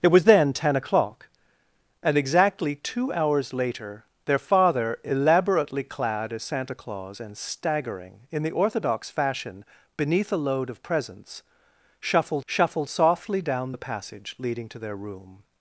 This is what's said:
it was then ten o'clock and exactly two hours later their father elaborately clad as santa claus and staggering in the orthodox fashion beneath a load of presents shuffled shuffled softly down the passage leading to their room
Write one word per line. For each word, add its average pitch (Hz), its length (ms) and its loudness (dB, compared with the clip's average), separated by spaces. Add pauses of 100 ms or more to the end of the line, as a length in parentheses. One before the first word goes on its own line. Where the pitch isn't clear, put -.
it 185 60 4
was 170 160 8
then 165 300 8
ten 147 220 0
o'clock 127 520 0 (720)
and 147 160 2
exactly 147 580 2
two - 380 -6
hours 147 400 0
later 113 520 -6 (200)
their 139 140 2
father 143 640 2
elaborately 156 800 2
clad 110 500 -4
as 113 100 -8
santa 131 320 -6
claus 98 440 -12
and 104 180 -12
staggering 107 840 -6 (100)
in 151 120 -2
the 156 80 -2
orthodox 160 580 -2
fashion 127 540 -4 (340)
beneath 165 340 0
a 196 60 0
load 135 320 -2
of 120 140 -14
presents 104 600 -6 (560)
shuffled 156 460 0
shuffled - 440 0
softly 175 520 2
down 131 320 -4
the 123 80 -10
passage 104 600 -10
leading 117 320 -6
to - 80 -16
their 107 180 -8
room 95 480 -12 (160)